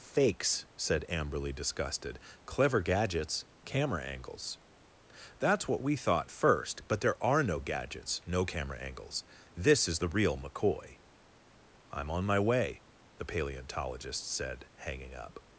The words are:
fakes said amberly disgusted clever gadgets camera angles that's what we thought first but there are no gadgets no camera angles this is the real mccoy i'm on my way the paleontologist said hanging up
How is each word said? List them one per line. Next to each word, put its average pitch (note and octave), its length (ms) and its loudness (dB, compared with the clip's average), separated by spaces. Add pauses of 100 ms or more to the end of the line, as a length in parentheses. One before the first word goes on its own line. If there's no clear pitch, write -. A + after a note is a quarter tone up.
fakes - 640 2 (100)
said - 320 0
amberly D2 460 -2
disgusted - 640 -4 (260)
clever B2+ 360 4
gadgets F#2 640 0 (200)
camera C3+ 380 0
angles - 540 -10 (800)
that's F#3+ 280 2
what B2 160 0
we C#3+ 140 2
thought F2 360 2
first - 560 2
but G#2+ 140 0
there A#2+ 220 2
are C#3 200 4
no E2+ 160 0
gadgets C2+ 640 -6
no F2+ 200 2
camera C2+ 340 -4
angles - 460 -8 (320)
this B2+ 320 6
is D#2+ 100 -2
the F2+ 100 2
real E2+ 300 2
mccoy - 600 -2 (920)
i'm D2 180 -4
on F2 160 0
my G2+ 120 4
way G#2 440 2 (360)
the - 80 -6
paleontologist C2 1040 -4
said B1+ 460 -6
hanging C2 380 -10
up A#1+ 320 -14 (140)